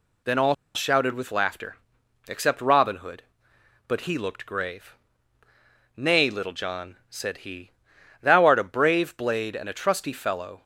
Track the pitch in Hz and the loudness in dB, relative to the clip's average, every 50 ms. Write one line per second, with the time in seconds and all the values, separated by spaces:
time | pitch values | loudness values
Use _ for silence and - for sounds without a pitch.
0 | _ _ _ _ _ 123 123 131 135 139 143 _ _ _ _ - - - 139 135 | _ _ _ _ _ -2 0 2 2 2 0 _ _ _ _ -6 -2 2 2 2
1 | 131 127 120 123 127 - 107 101 101 95 - - - - - _ _ _ _ _ | 2 0 -4 -4 -8 -4 -2 0 0 0 -2 -8 -14 -14 -14 _ _ _ _ _
2 | _ _ _ _ _ - 95 - - 151 135 - 123 131 143 143 127 107 101 87 | _ _ _ _ _ -14 -10 -2 0 0 0 0 2 4 4 4 4 2 -2 -8
3 | 90 90 85 - _ _ _ _ _ _ _ _ _ _ _ _ _ - 123 - | -10 -14 -14 -14 _ _ _ _ _ _ _ _ _ _ _ _ _ -4 -4 -4
4 | - 175 175 135 104 95 - - - - 98 98 92 90 87 98 - - - _ | -2 -6 -6 -4 -4 -6 -6 -8 -14 -8 -6 -4 -4 -6 -8 -12 -18 -20 -20 _
5 | _ _ _ _ _ _ _ _ _ _ _ _ _ _ _ _ _ _ _ - | _ _ _ _ _ _ _ _ _ _ _ _ _ _ _ _ _ _ _ -6
6 | 131 156 170 165 147 127 104 101 95 92 87 - 101 92 90 90 90 90 90 _ | 0 2 4 4 4 2 0 -4 -8 -8 -8 -6 -6 -6 -6 -8 -10 -14 -18 _
7 | _ _ - - - 104 92 - - 101 92 87 90 _ _ _ _ _ _ _ | _ _ -14 -8 -6 -6 -6 -8 -12 -14 -14 -14 -16 _ _ _ _ _ _ _
8 | - - - _ - 139 160 180 175 156 135 117 101 90 - 123 143 156 170 170 | -20 -20 -20 _ 4 6 6 8 8 8 6 6 2 -2 0 2 2 2 2 0
9 | 170 151 - - 120 120 113 110 110 110 104 - - 101 101 - - 196 190 - | -2 -4 -6 -4 -2 -2 -2 -2 -4 -6 -8 -10 -10 -10 -10 -2 -2 -2 -2 0
10 | - 147 127 - - 107 95 87 90 92 98 95 _ | -4 -8 -10 -4 -4 -4 -4 -4 -6 -12 -14 -18 _